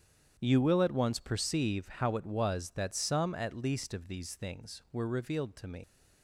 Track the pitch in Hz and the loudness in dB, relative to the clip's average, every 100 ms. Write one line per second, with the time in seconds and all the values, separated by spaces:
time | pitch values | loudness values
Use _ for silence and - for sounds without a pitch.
0 | _ _ _ _ 123 131 139 180 180 135 | _ _ _ _ 6 6 8 6 4 4
1 | 117 117 - 113 - 160 120 98 90 - | 2 0 -2 -2 0 0 2 0 -4 -2
2 | 123 110 107 107 110 92 87 - 95 - | 0 0 -2 0 2 0 -4 -4 -4 -2
3 | - 147 170 175 113 117 131 135 - 95 | 0 2 0 -2 -4 -2 0 0 -2 -8
4 | 85 92 85 - 98 92 107 - _ 120 | -6 -6 -6 -8 -8 -8 -12 -16 _ -4
5 | 113 123 123 156 127 - 92 87 - _ | -2 -2 -2 -4 -4 -8 -10 -10 -12 _
6 | _ _ | _ _